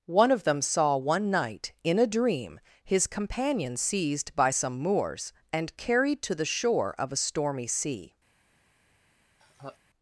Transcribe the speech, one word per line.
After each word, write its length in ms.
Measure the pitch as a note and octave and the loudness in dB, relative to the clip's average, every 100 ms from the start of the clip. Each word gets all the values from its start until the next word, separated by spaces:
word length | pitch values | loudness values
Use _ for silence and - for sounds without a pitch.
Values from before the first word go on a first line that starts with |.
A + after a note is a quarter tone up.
| - | 2
One 240 | F3 A#3+ | 4 6
of 140 | B3 | 6
them 180 | D#3+ D3 | 2 0
saw 340 | - - D3+ C#3 | 0 2 2 2
one 320 | C3+ F3 G#3 | 2 0 2
night, 440 | F#3+ A#2+ G#2+ - _ | 0 -2 -6 -14 _
in 160 | E3 F#3 | 0 2
a 80 | A#3+ | 2
dream, 520 | A3 B3 D3+ F#2+ D2+ _ _ | 2 0 0 -6 -14 _ _
his 220 | - F#3+ | -2 0
companion 720 | - - G3+ - C4+ C4 B2+ B2 | 0 -4 -6 -4 -2 -2 -2 -4
seized 580 | - G3+ D3+ C#3+ - | -2 0 -2 -2 -4
by 160 | - C3 | 2 2
some 300 | B2+ C3+ B2 | 2 -4 -2
Moors 540 | D#3+ G3 F2 C#2+ - _ _ | 0 0 0 -6 -12 _ _
and 220 | D#3+ D#3+ | -4 -4
carried 480 | - - A#3+ C#4 D4 | -8 0 2 2 0
to 140 | - D3+ | -4 -2
the 80 | |
shore 500 | D#3 - A#3+ F#3 G2 - | -2 0 2 2 0 -4
of 140 | C3 | -4
a 60 | C3+ | -2
stormy 500 | - E3 D3 C3+ A#2 | -4 -2 -2 -2 -4
sea. 480 | - D#3 A#2 D#2+ _ _ _ _ _ _ _ _ _ _ _ _ _ _ _ C3+ - _ _ | -4 -4 -6 -10 _ _ _ _ _ _ _ _ _ _ _ _ _ _ _ -18 -18 _ _